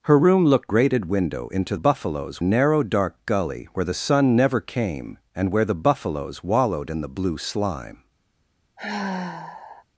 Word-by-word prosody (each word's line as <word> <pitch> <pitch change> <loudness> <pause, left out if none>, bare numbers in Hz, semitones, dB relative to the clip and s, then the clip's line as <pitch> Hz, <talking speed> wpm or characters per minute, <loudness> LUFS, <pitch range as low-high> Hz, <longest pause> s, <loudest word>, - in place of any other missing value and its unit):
Her 150 -1 +7
room 180 +4 +6
looked 135 -8 +3
grated 120 -2 +3
window 90 -9 -2
into 95 -2 -3
buffaloes 75 - -2
narrow 140 +11 +3
dark 100 - -1
Gully - - -3
where - - -2
the 90 - -4
sun 140 -4 +3
never 130 -1 +3
came 95 - -6 0.2
and 95 +1 -1
where 110 +2 +2
the 110 0 -1
buffaloes 70 -4 -2
wallowed 75 +2 0
in 80 0 -4
the 75 - -7
blue 85 +4 -4
slime. 100 -5 -5
100 Hz, 145 wpm, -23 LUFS, 80-135 Hz, 0.2 s, Her